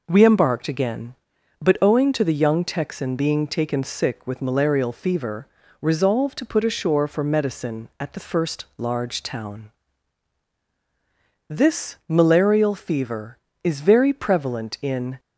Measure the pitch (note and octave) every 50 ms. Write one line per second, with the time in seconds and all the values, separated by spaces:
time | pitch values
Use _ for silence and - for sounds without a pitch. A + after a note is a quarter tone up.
0 | _ - E3+ G3 A3 A3+ A3 G3 E3 C3 B2 A#2+ - - C3+ B2 C3 A#2+ A2+ A#2
1 | A#2 A#2+ B2+ _ _ _ _ _ _ _ _ _ D3+ F#3 F#3 - G3+ G3+ A3 B3
2 | C4+ C#4 C4 - G#3+ E3 D#3 C#3+ D3+ D3 D#3 E3+ F3 - - F3 D3+ - - -
3 | C#3+ B2+ C3 B2 C#3 D3 D3+ D3+ D3+ D3 - E3 D#3 D#3 - C#3 C3 - - -
4 | E3+ C#3 A#2 _ _ - B2+ - C3+ C3 B2+ C#3 C#3+ D3+ D3 C#3 B2+ A#2+ A#2+ -
5 | - F#3 F3+ D#3+ B2 A2 G#2+ G#2+ - _ _ _ _ _ _ _ - D#3 D#3+ D#3
6 | F#3+ F#3+ G#3 B3 C#4 C#4 - - B3 _ - G#3+ G#3+ A3+ G#3+ - - F3 D3+ D3
7 | D3 D3 - - D3 D3 D3+ D#3 C#3 C3 - - - A#2+ A2+ A2+ A2+ - _ _
8 | C#3 - - F#3+ - - - E3+ E3 D#3+ - - - _ _ - A#2 A#2+ B2 A#2+
9 | B2 A#2+ - - - - - A#2 A2 G#2 G#2 G#2+ G#2+ G#2+ _ _ _ _ _ _
10 | _ _ _ _ _ _ _ _ _ _ _ _ _ _ _ _ _ _ _ _
11 | _ _ _ _ _ _ _ _ _ _ D3+ D#3 C4 D#4+ D#4 - - - - _
12 | _ - D#3+ E3+ E3 D#3+ E3 F3 G3 G#3 G#3 G#3+ G#3+ G#3 G3+ - - - E3 C#3
13 | C3 A2+ A#2 A2 G#2+ A2+ B2 _ _ _ _ _ - F3 D3+ C#3 D3 F#3 G#3+ A#3+
14 | C4 C#4 C#4 _ - - F#3+ E3 C3+ C3 A#2+ A2+ A2 A2 - - - C#3 C3 B2+
15 | B2 B2+ C3 B2+ _ _ _